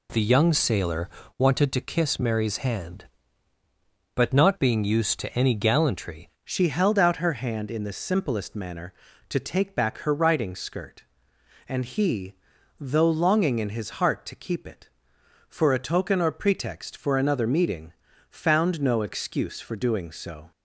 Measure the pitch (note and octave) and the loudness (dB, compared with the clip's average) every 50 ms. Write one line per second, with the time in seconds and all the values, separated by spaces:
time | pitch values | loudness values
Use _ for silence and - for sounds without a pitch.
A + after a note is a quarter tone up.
0 | _ - - A2+ G#2+ G#2 A#2+ C3+ D#3+ E3+ D#3+ - - - A#2 G2+ F#2 E2+ E2 E2 | _ -4 -2 -2 4 4 6 6 6 4 4 2 2 2 2 2 2 0 0 -2
1 | E2+ - - - - - _ - C3 C3+ C3 - D3 C#3 - B2+ - - - E3+ | -4 -6 -8 -20 -20 -20 _ 2 2 2 4 4 0 0 0 -4 -4 -4 -4 -2
2 | D#3+ D3 - - B2+ A#2 A2+ A2+ A2 G#2+ - - - C3 A#2 G2+ E2+ E2+ F2 - | -2 -2 -2 -2 0 0 2 2 0 0 -2 -2 -2 -2 -2 -2 -6 -8 -12 -14
3 | - - _ _ _ _ _ _ _ _ _ _ _ _ _ _ _ _ _ _ | -16 -20 _ _ _ _ _ _ _ _ _ _ _ _ _ _ _ _ _ _
4 | _ _ _ - B2 - - C#3 D3+ F#3+ F#3+ _ C#3 B2+ A#2 A2 G#2 G2+ G#2+ A2+ | _ _ _ 0 0 4 4 4 4 4 4 _ 2 2 2 2 2 2 2 2
5 | G#2+ - - - - A2 - - C3 C3+ A#2 G#2 A2 A2 A#2 D3 E3 C#3 G2 - | 2 0 -4 -4 -6 -4 -2 2 2 2 2 2 2 2 4 4 2 2 0 -4
6 | - - D#2+ D#2 - _ _ _ _ - - - F3+ D#3+ B2 D#3+ F#3 G3+ A3 G3+ | -8 -12 -12 -12 -16 _ _ _ _ -10 -2 0 0 0 2 2 2 2 4 4
7 | F3+ F3 F3 - D#3+ F3 C#3+ A2+ B2+ A#2+ A2+ A2 G#2+ G#2+ A2+ A2 G#2 G#2 G2+ - | 2 2 2 0 -2 -2 -2 -2 -4 -4 -4 -4 -4 -4 -4 -4 -4 -4 -6 -8
8 | - - F#3 F#3+ F#3+ D3+ B2 G2+ - - - G#2+ F#2+ F2+ E2+ E2+ E2+ F2+ _ _ | -4 -2 -2 -2 0 -2 -4 -4 -4 -6 -8 -8 -8 -6 -8 -10 -10 -12 _ _
9 | - - - _ _ _ - C3+ B2+ - - F#3 G3+ G3 _ - A#2 A2 - - | -20 -20 -20 _ _ _ -4 -4 -4 -2 -2 -2 -2 0 _ 0 0 0 -2 -4
10 | - D3+ D3 D3 E3 D#3+ E3 C#3+ A2+ F#2 F#2 - - - - F#2+ D#2 - _ - | -2 -2 0 2 2 2 2 0 -2 -6 -6 -8 -12 -10 -10 -10 -12 -12 _ -20
11 | _ _ _ _ _ _ _ _ _ _ _ - _ - C3+ B2+ B2 B2+ - - | _ _ _ _ _ _ _ _ _ _ _ -20 _ -6 -4 -4 -4 -4 -2 0
12 | G#3+ F#3 C3 G2 F#2 F#2+ - _ _ _ _ _ _ _ _ _ D3 C3 C3 D#3 | 0 2 0 -2 -4 -10 -14 _ _ _ _ _ _ _ _ _ -6 0 2 4
13 | E3 E3 D#3+ D#3 E3+ F3+ G#3 A3 F#3+ C#3+ A#2+ A2+ G#2+ G2+ G#2 A#2 G#2+ - - - | 4 4 4 2 2 2 2 4 2 2 0 0 -2 -2 -4 -6 -6 -8 -4 0
14 | F#3 D#3+ A#2 - _ - - _ - - F3 E3+ _ - - _ - _ _ _ | 0 0 0 -2 _ -16 -16 _ -6 -4 -4 -4 _ -14 -18 _ -20 _ _ _
15 | _ _ _ _ _ _ _ _ _ _ - - E3 D3 C3 B2+ C3 - E3 F3+ | _ _ _ _ _ _ _ _ _ _ -2 2 2 4 4 2 0 0 0 0
16 | F#3+ - G3 F#3 F3 D#3+ - - - G3+ F#3+ G3 - G#2+ E2 - - - - - | 2 0 0 0 0 0 -2 0 0 0 0 0 -4 -8 -8 -10 -14 -16 -16 -6
17 | - C#3+ C#3 C3+ C3+ C#3+ D3 B2+ A#2 A2+ C3+ E3+ F3+ B2 F2+ D#2 D#2 E2 _ _ | -2 0 0 2 2 0 0 0 0 0 2 2 2 0 -2 -6 -8 -16 _ _
18 | _ _ _ _ _ _ - - - E3+ D#3 D#3 E3+ F3+ F3 D#3 C#3+ B2+ A#2+ A2+ | _ _ _ _ _ _ -20 -2 0 2 2 4 2 0 0 0 2 2 2 2
19 | G#2+ G2+ - - - - - D3 A2 E2 - - - - A#2 G2+ B2 B2 A2+ G2+ | 0 -4 -6 -8 -10 -6 -4 -4 -4 -4 -6 -12 -8 -8 -6 -2 0 0 0 0
20 | E2+ D#2+ D#2 - - F#2+ D#2+ D#2 D#2+ E2+ _ _ | -4 -8 -12 -12 -12 -12 -12 -12 -14 -20 _ _